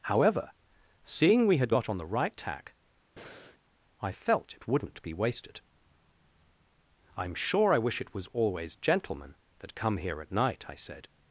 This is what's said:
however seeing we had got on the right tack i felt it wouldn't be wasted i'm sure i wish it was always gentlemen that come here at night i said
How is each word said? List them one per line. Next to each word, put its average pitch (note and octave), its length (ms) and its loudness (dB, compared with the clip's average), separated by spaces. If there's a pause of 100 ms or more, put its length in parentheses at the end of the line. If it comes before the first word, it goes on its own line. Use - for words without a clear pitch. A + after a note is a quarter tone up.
however D#3 480 2 (520)
seeing A3+ 440 4
we F#3 100 6
had B2+ 160 2
got A2+ 200 2
on G2 80 -2
the E2 80 -6
right A#2+ 320 -2
tack - 380 -10 (1300)
i G2 120 -4
felt - 440 -2
it - 140 -12
wouldn't - 340 -2
be D#2+ 120 -8
wasted A2 460 -4 (1600)
i'm F#2 180 -6
sure G3 400 2
i C3+ 40 4
wish A2+ 220 0
it - 140 -10
was F#2+ 140 -8
always F2+ 480 -2
gentlemen D2 600 -2 (240)
that - 140 -16
come G#2+ 240 0
here D#2+ 240 -4
at D2+ 100 -12
night A2+ 360 -2
i C#2+ 80 -12
said - 320 -12 (220)